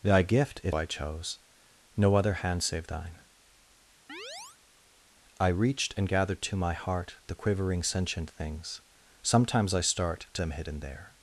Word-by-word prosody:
Thy 95 -2 +7
gift, 130 +10 +2
if 95 - 0
I 80 +1 0
chose, 75 +3 -5 0.6
no 100 -1 +6
other 100 0 +4
hand 90 0 -1
Save 80 +1 -1
thine. 85 +1 -9 2.2
I 95 - +5
reached 115 +10 +2
and 100 -1 +1
gathered 95 0 +1
to 100 - -2
my 85 -2 0
heart 90 0 -4
The - - -6
quivering, 95 -4 0
sentient 85 -2 -1
things. 75 +1 -8 0.4
Sometimes 115 -4 +4
I 90 - +3
start 85 0 +1
To 95 - -2
them 85 -4 -2
hidden 75 0 -8
there. 70 -1 -13
90 Hz, 150 wpm, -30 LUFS, 85-100 Hz, 2.2 s, Thy